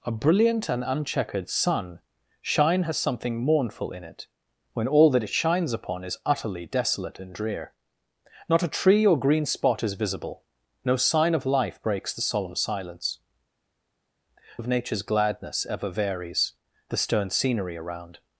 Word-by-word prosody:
A 120 - -4
brilliant 210 - +3
and 125 0 -1
uncheckered 130 -8 -2
sun 90 - 0 0.4
shine 170 +5 +3
has 160 -5 -2
something 120 -1 -2
mournful 145 -5 0
in 90 -1 -10
it 80 - -14 0.4
when 115 - -2
all 150 +3 +7
that 125 -4 +2
it - - -9
shines 165 -4 +1
upon 90 -5 -5
is 90 - -5
utterly 100 -11 -1
desolate - - -2
and 95 -1 -12
drear. 105 +3 -5 0.7
Not 165 +1 +3
a 170 - 0
tree 200 +7 +5
or 175 -8 +6
green 150 +3 +3
spot 130 - +1
is 105 -3 -1
visible, 100 -2 -5 0.4
no 125 0 +3
sign 155 +6 +4
of 135 - -2
life 130 -8 0
breaks 100 -3 -2
the - - -8
solemn - - -1
silence; 90 -3 -3 1.4
of 120 +1 -9
nature's 120 -5 -1
gladness 105 0 -1
ever 100 - -4
varies 90 -3 -1 0.4
the - - -4
stern 100 -4 +1
scenery 100 -8 0
around. 85 +1 -10
115 Hz, 155 wpm, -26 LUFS, 95-150 Hz, 1.4 s, all